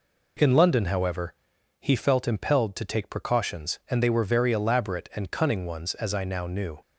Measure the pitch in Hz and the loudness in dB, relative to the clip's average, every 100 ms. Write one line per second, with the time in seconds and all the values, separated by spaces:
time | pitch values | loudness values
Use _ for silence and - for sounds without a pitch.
0 | _ _ _ - 143 131 180 131 92 95 | _ _ _ 2 4 6 6 4 2 0
1 | 92 87 87 _ _ _ _ _ - 127 | 0 -2 -6 _ _ _ _ _ -2 0
2 | - 131 - 110 - 143 110 - 110 113 | 2 0 0 -4 0 0 0 -4 -4 -4
3 | - 104 - 120 104 82 78 - _ 123 | -4 -8 -2 -2 -2 -6 -8 -10 _ 0
4 | 120 117 101 120 123 110 107 123 104 87 | 2 2 2 2 2 0 2 0 0 -6
5 | - - 98 - 156 101 87 82 85 - | -6 -8 -6 -2 0 0 -4 -6 -8 -6
6 | 104 101 95 92 87 95 92 76 _ | -4 -4 -4 -4 -4 -4 -4 -8 _